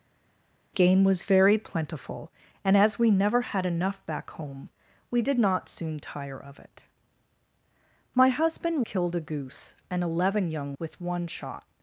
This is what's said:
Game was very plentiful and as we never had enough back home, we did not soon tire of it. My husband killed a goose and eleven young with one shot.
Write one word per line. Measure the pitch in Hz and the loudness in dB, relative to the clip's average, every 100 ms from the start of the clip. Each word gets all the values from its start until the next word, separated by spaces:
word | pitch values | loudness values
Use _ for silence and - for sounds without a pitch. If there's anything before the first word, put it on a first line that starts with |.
| _ _ _ _ _ _ _ | _ _ _ _ _ _ _
Game | - 180 190 | 2 4 6
was | 190 180 | 4 2
very | - 190 190 214 | 2 4 6 4
plentiful | - 175 151 156 - 131 151 _ _ _ | 0 -6 -4 -8 -10 -10 -12 _ _ _
and | 196 196 | 2 4
as | 214 214 | 4 4
we | 233 | 2
never | 196 202 240 | 4 2 0
had | 240 196 | 0 -2
enough | 180 170 190 - - | -2 0 -2 -4 -8
back | 147 - | -8 -8
home, | - 147 135 139 _ _ _ _ | -12 -10 -10 -14 _ _ _ _
we | 240 | -2
did | 233 247 | 0 2
not | 208 185 - | 2 0 -4
soon | - 160 151 | -8 -6 -6
tire | - 151 139 135 | -8 -10 -8 -10
of | 143 139 | -14 -18
it. | - - _ _ _ _ _ _ _ _ _ _ _ _ _ | -20 -20 _ _ _ _ _ _ _ _ _ _ _ _ _
My | 247 262 | 2 2
husband | 254 320 - 339 330 | 4 0 0 -2 -2
killed | 233 190 175 | -2 -2 -2
a | 170 | -2
goose | 151 151 135 - - - _ | -4 -6 -6 -12 -16 -18 _
and | 180 | -4
eleven | 170 165 185 208 175 | -2 0 2 2 -2
young | 156 143 139 | -2 -6 -6
with | 160 - | -8 -6
one | 175 175 170 | -6 -4 -6
shot. | - 135 - _ _ | -8 -10 -10 _ _